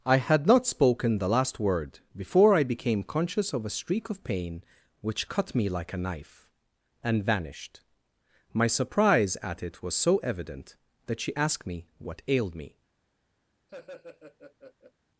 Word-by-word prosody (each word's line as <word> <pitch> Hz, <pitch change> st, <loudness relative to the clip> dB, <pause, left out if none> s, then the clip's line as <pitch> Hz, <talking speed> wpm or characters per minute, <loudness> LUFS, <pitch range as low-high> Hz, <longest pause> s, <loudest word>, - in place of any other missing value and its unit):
I 130 Hz, 0 st, +6 dB
had 150 Hz, +3 st, +2 dB
not 245 Hz, +3 st, +7 dB
spoken 125 Hz, -, +2 dB
the 95 Hz, -2 st, -2 dB
last 130 Hz, +4 st, +1 dB
word 90 Hz, -, -2 dB, 0.2 s
before 190 Hz, -, +6 dB
I 155 Hz, -, +4 dB
became 120 Hz, -5 st, -2 dB
conscious 175 Hz, -, -2 dB
of 115 Hz, -5 st, -3 dB
a -, -, -6 dB
streak 205 Hz, -, -4 dB
of 200 Hz, -2 st, -8 dB
pain 90 Hz, -5 st, -6 dB, 0.4 s
which 110 Hz, 0 st, -4 dB
cut 200 Hz, -, -3 dB
me 115 Hz, -6 st, +1 dB
like 90 Hz, -2 st, -6 dB
a 95 Hz, -, -6 dB
knife 90 Hz, -5 st, -9 dB, 0.6 s
and 115 Hz, -2 st, 0 dB
vanished; 95 Hz, -9 st, -4 dB, 0.7 s
my 115 Hz, +1 st, +3 dB
surprise 130 Hz, -, +3 dB
at 90 Hz, -3 st, -8 dB
it 90 Hz, +1 st, -10 dB
was 90 Hz, -, -3 dB
so 175 Hz, +3 st, +4 dB
evident 85 Hz, -, -8 dB, 0.3 s
that 115 Hz, -1 st, -6 dB
she -, -, -5 dB
asked 150 Hz, +1 st, -1 dB
me 85 Hz, -2 st, -9 dB
what -, -, -12 dB
ailed 120 Hz, -10 st, 0 dB
me." 75 Hz, -3 st, -14 dB
115 Hz, 150 wpm, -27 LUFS, 90-150 Hz, 0.7 s, not